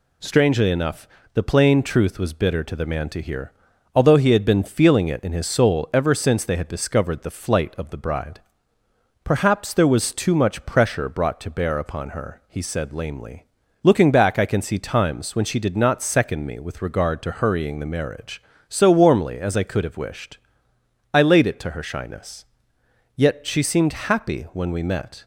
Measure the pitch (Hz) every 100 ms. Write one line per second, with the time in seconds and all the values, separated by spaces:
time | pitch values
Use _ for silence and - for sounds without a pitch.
0 | _ _ - 147 143 120 101 87 82 -
1 | - _ _ - - 139 139 139 131 127
2 | 95 - 87 80 95 82 76 78 78 80
3 | 76 87 78 65 67 _ _ _ _ 131
4 | 127 151 131 110 101 101 92 - 160 127
5 | 85 67 90 85 - - 117 80 - 131
6 | 147 143 139 113 - 87 82 87 - 117
7 | 87 78 82 - - 104 76 - 80 76
8 | 80 71 73 - _ _ _ _ _ _
9 | _ _ - 151 202 202 - - 160 123
10 | - - - 165 117 - - - 113 -
11 | 69 71 82 - - 76 85 76 73 78
12 | 71 73 71 - _ 98 - 90 73 76
13 | 80 69 57 87 _ _ _ _ 170 202
14 | 165 131 98 - 101 104 - 101 - 120
15 | 90 62 - 113 107 120 104 92 120 -
16 | - 131 - 80 71 60 82 - 92 95
17 | 85 80 87 - 113 90 73 73 76 82
18 | 73 50 - - _ _ _ - 196 170
19 | 170 117 71 62 98 98 92 110 82 -
20 | 57 - - - _ _ _ _ _ _
21 | _ 147 151 175 104 - 85 80 - 73
22 | 60 53 - - _ _ _ _ _ _
23 | _ - 139 - - 156 139 175 160 -
24 | - 220 - 73 85 90 87 85 85 90
25 | - -